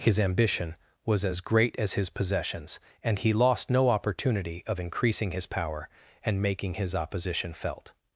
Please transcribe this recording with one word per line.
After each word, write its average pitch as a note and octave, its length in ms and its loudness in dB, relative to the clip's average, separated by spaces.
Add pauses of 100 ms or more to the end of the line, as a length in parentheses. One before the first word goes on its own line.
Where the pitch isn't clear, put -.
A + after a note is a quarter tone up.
His G#2 180 4
ambition F#2 580 0 (280)
was G#2 180 2
as F#2 180 -2
great A2+ 360 2
as G#2+ 160 0
his G2+ 160 0
possessions, F2 720 -2 (240)
and G#2+ 160 0
he G#2+ 140 2
lost A#2+ 360 2
no B2+ 200 4
opportunity G2+ 760 -2
of F#2+ 140 -2
increasing G2 500 0
his F2+ 160 -2
power D#2+ 440 -4 (360)
and G2 160 0
making G2 320 -2
his F#2 220 -2
opposition E2+ 580 -4
felt. - 400 -8 (220)